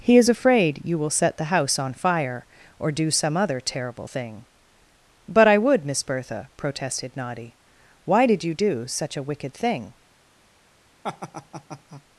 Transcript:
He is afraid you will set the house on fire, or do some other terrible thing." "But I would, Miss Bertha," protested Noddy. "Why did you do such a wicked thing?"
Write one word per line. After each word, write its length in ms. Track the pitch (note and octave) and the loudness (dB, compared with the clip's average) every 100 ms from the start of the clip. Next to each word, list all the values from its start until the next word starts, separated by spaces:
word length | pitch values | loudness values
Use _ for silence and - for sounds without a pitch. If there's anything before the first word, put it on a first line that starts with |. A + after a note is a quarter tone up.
He 140 | - B3 | 8 8
is 120 | A#3 | 8
afraid 520 | A3+ B3+ B3 E3 D3 | 4 4 4 2 0
you 140 | - E3 | -4 -2
will 140 | D3+ | -2
set 260 | - E3 - | 0 0 0
the 80 | |
house 320 | D#3 F3+ C#3 - | -2 0 0 -2
on 160 | C3 | -4
fire, 540 | B2+ F#3 E3+ C3 B2 - - - _ | -2 -2 0 -2 -8 -14 -20 -20 _
or 120 | D#3 | -4
do 200 | D3 D#3+ | -2 -2
some 260 | - D#3+ D#3+ | 0 -2 -2
other 240 | G3+ C3 | -2 -2
terrible 460 | - C#3 B2 A#2 | -6 -8 -10 -10
thing." 400 | - C3+ A#2 G#2 A#2+ _ _ _ _ _ _ _ - | -10 -10 -10 -14 -20 _ _ _ _ _ _ _ 0
"But 220 | F#3+ G#3+ | 6 6
I 100 | G#3 | 6
would, 260 | A#3+ B3+ | 4 2
Miss 200 | C#3+ C#3 | 0 -6
Bertha," 440 | - C3 B2 G#2+ B2+ - | -4 -6 -6 -10 -12 -8
protested 600 | D3 C3+ C3+ - B2+ C#3 | -8 -6 -8 -8 -10 -10
Noddy. 400 | B2 A#2 A#2 _ _ _ _ _ | -10 -12 -16 _ _ _ _ _
"Why 200 | - G3+ | 0 2
did 200 | B3+ G3 | 4 2
you 100 | E3+ | 0
do 320 | D#3 G#3 B2+ B2 | 0 0 0 -6
such 300 | - D#3 D3+ | -8 -6 -6
a 60 | |
wicked 300 | C3+ D3 C3+ | -8 -8 -10
thing?" 420 | - A#3 E3 G2+ - _ _ _ _ _ _ _ _ _ _ G#3 - E3+ D#3 _ D#3 _ D3 _ C#3+ _ | -4 -4 -4 -10 -20 _ _ _ _ _ _ _ _ _ _ -12 -12 -16 -16 _ -20 _ -20 _ -20 _